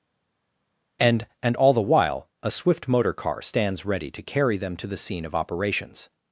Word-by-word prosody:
And 120 -1 +4
and 120 -1 +1
all 135 +2 +7
the 115 - +2
while 100 - +2 0.2
a - - 0
swift 175 -4 +2
motor 125 -2 +2
car - - -5
stands 95 -5 -1
ready - - -3
to - - -12
carry 135 -7 +1
them 90 -2 -6
to 95 - -8
the 100 -1 -6
scene 85 -5 -1
of 80 - -8
operations. 85 +5 -2
110 Hz, 180 wpm, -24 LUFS, 95-125 Hz, 0.2 s, all